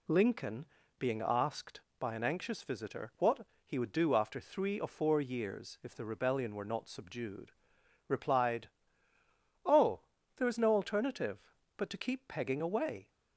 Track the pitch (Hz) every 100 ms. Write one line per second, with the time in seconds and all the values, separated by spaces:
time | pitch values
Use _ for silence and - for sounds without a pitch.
0 | - 226 233 233 113 110 156 _ _ _
1 | 127 110 101 120 143 - - - _ _
2 | 123 113 117 175 - 220 - 110 110 -
3 | 107 _ 190 269 - _ _ 135 117 156
4 | 165 117 107 - - - 196 202 - -
5 | 156 151 131 123 101 104 - - - -
6 | 110 110 127 135 117 104 101 113 - -
7 | 98 120 113 104 - _ _ _ _ _
8 | _ 135 - 131 123 117 - _ _ _
9 | _ _ _ _ _ _ - 294 160 92
10 | _ _ _ - 247 233 226 214 - 208
11 | 262 - 117 95 _ _ _ - 202 -
12 | - 254 - 160 123 135 165 214 311 104
13 | - _ _